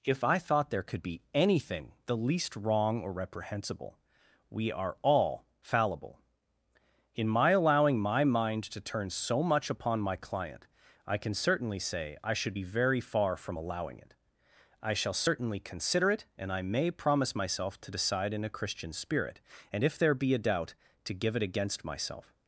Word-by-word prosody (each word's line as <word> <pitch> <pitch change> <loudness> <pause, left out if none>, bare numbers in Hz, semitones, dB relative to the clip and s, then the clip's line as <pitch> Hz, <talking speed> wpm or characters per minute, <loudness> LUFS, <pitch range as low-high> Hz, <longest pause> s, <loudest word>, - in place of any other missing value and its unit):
'If 135 0 0
I 170 - +5
thought 150 -4 +1
there 95 - -1
could - - -7
be 85 -2 -7
anything 175 -1 +2 0.2
the 120 - 0
least 145 +10 0
wrong 110 +1 +1
or 100 - -6
reprehensible 95 +2 -7 0.5
we 110 0 -2
are - - -4
all - - +4 0.2
fallible - - 0 0.9
in 110 -1 -1
my 120 +10 +6
allowing 150 - +6
my 105 +8 +3
mind 115 -5 +2
to 105 +1 -9
turn 100 -2 -4
so 145 - 0
much 150 -3 +2
upon 115 -2 -1
my 95 -3 -1
client, - - -7 0.4
I 100 - 0
can 105 +1 -4
certainly 115 - +1
say 75 -4 -4
I - - 0
should - - -2
be 95 0 -7
very 125 +1 +3
far 100 -5 0
from 85 - -8
allowing 85 +2 -6
it - - -25 0.7
I - - -1
shall - - +1
certainly 120 -11 0
consider 180 - +2
it 210 +1 0
and 95 0 -6
I 95 0 -2
may 130 - +1
promise 145 -6 +1
myself 95 -3 -2
to - - -13
decide 100 +2 +1
in 105 0 -3
a 110 - -5
Christian 100 -6 -6
spirit, - - -3 0.3
and 100 +6 -2
if 150 0 +2
there 155 -4 +5
be 135 0 +2
a 120 -3 -1
doubt, 90 -7 0 0.3
to 90 - -7
give 110 +1 +1
it 115 - +1
against 100 0 -2
myself.' - - -6
110 Hz, 180 wpm, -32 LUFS, 100-140 Hz, 0.9 s, my